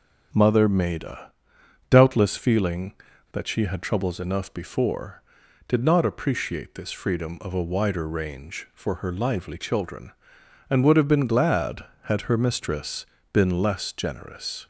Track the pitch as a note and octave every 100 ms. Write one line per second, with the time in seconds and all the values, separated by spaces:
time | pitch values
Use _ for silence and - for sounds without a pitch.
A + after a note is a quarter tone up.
0 | _ _ _ G#2+ G#2+ A2 G#2+ F#2+ F2 E2
1 | G1+ - - _ _ _ _ _ _ B2+
2 | C3 A#2 G#2 - - A2 F2+ E2+ F#2+ _
3 | - _ _ - - - G2+ F2 - G#2
4 | F#2 F2 F2+ G2 F#2+ - F2 - A#2+ A1+
5 | F#2+ - _ _ _ _ - A#2 C3+ F3
6 | A#2+ - - A#2+ - E2 - - F2 -
7 | G#2+ E2+ E2 E2+ F#2+ F2+ E2+ F#2 G#2+ F2
8 | D#2+ D#2+ D#2 C2+ D2+ - - _ - F2+
9 | F#2 F2 B2 G#2 - - - A2 F2 -
10 | A#1+ _ _ - _ - _ C3 C#3 D#3
11 | C#3+ D3 B2 A#2 D#3+ F#2+ B1 B1 - _
12 | - G#2+ - A#2 B2 - - D2+ - -
13 | - _ _ G#2+ F#2 F2+ G#2 F#2+ - -
14 | E2 B1+ - - - -